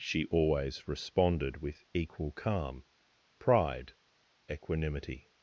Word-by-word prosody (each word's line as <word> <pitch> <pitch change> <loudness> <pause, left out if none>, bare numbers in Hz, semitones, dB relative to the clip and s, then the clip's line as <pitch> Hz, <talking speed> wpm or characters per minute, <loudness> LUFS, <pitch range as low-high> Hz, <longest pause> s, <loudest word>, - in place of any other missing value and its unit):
She 80 - +1
always 80 -5 +2
responded 85 -8 +1
with 75 0 -7
equal 80 -3 -3
calm, 75 -11 -3 0.5
pride, - - +3 0.6
equanimity. 80 -3 -4
80 Hz, 90 wpm, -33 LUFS, 70-85 Hz, 0.6 s, pride